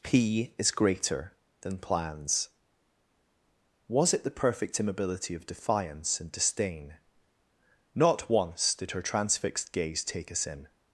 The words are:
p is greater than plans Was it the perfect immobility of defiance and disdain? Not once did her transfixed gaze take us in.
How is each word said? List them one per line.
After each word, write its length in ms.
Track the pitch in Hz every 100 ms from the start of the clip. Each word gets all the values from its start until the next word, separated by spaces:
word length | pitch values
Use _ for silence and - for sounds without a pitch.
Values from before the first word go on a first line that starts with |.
p 520 | - 131 110 110 123 -
is 140 | 107
greater 680 | - 104 92 - 69 82 _ _ _
than 160 | 98 95
plans 720 | - 87 80 76 73 - - _ _ _ _ _ _ _ _ _ _ _ _ _ -
Was 260 | 123 170
it 100 | -
the 80 | -
perfect 480 | - 127 113 95 -
immobility 560 | 104 95 95 90 -
of 100 | 85
defiance 760 | - 90 - 107 87 76 78 -
and 120 | 85
disdain? 640 | - - - 98 80 71 76 _ _ _ _ _ _ _ _ _
Not 360 | 120 170 147 -
once 440 | 110 87 85 -
did 180 | - 92
her 100 | 92
transfixed 720 | - 107 104 - 98 - -
gaze 320 | 92 80 80
take 280 | - 87 80
us 140 | 87
in. 220 | - 71 69 _ _